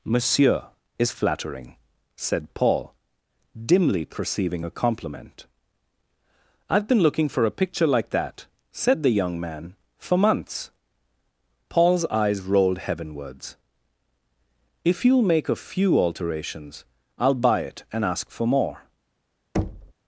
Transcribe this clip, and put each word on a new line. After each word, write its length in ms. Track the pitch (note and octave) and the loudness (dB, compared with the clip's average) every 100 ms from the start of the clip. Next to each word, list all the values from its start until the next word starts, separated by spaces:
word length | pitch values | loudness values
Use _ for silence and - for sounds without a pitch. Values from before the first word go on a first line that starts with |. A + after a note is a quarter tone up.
'Monsieur 600 | - A#2+ - - C#3 D#2+ - _ _ - | 0 -2 0 4 4 2 -4 _ _ -4
is 140 | A#2+ | -4
flattering,' 640 | - G2+ D2+ - C2+ B1 - _ _ _ | 0 -2 -2 -8 -10 -14 -20 _ _ _
said 400 | - - F2+ D2+ | -12 -4 -4 -4
Paul, 400 | - B2 D2+ - _ _ _ _ _ _ | 0 2 2 -4 _ _ _ _ _ _
dimly 480 | A2 A2+ F#3 E3 F#2 | -14 2 2 4 0
perceiving 640 | D#2+ - F#2+ - F2+ E2 | -4 -6 -4 -2 -2 -2
a 80 | E2 | -6
compliment. 760 | - A#2+ A2+ D#2+ C#2 - - - _ _ _ _ _ _ _ _ _ _ _ _ | -2 -2 -2 -8 -10 -16 -20 -20 _ _ _ _ _ _ _ _ _ _ _ _
'I've 160 | G#3 G#3 | -2 2
been 140 | A#3+ | 4
looking 280 | D#3+ D#3 D3+ | 4 2 -2
for 160 | - | 2
a 140 | A2+ - | 0 0
picture 280 | F#3 - D#3 | -4 0 2
like 240 | B2 - | 2 0
that,' 360 | F2 D2+ - - _ _ | -4 -4 -10 -20 _ _
said 320 | - - C4 | -4 0 2
the 80 | C#3+ | 2
young 300 | G#2 F#2 F2 | 2 0 -4
man, 340 | E2+ D2+ E2+ - _ _ | -6 -8 -12 -16 _ _
'for 200 | - F3+ | -2 2
months.' 540 | G#3 B2+ D#2+ - - _ _ _ _ _ _ _ _ _ _ | 2 0 -6 -14 -14 _ _ _ _ _ _ _ _ _ _
Paul's 340 | E3+ E3+ F3+ - | 2 4 2 -2
eyes 360 | A2 G#2 G2+ | 0 0 -2
rolled 340 | F#2+ G2 F#2+ F2+ | 2 2 4 0
heavenwards. 800 | - D#2+ D#2+ D2 C#2 C2+ - - _ _ _ _ _ _ _ _ _ _ _ _ | -4 -6 -6 -10 -12 -14 -18 -20 _ _ _ _ _ _ _ _ _ _ _ _
'If 180 | E3 F3+ B3 | -2 2 4
you'll 280 | C4 G3+ | 4 4
make 140 | E3 C#3 | 2 0
a 80 | A#2 | -4
few 420 | - - G3 C3 | -4 -2 2 4
alterations, 840 | F2 E2+ E2+ D#2+ D2+ E2 D2 - _ _ _ - | 2 0 -4 -4 -8 -12 -14 -18 _ _ _ -2
I'll 220 | B2+ C3+ | 0 2
buy 220 | B2 G#2 | 2 2
it 220 | D2 - - | -2 -12 -8
and 140 | A2+ | -4
ask 260 | G#2 F#2 - | -2 -4 -8
for 160 | - A#2 | -4 0
more.' 440 | C3+ E2+ C#2+ _ _ _ _ _ _ _ - - - - _ | 0 -2 -6 _ _ _ _ _ _ _ -4 -4 -10 -20 _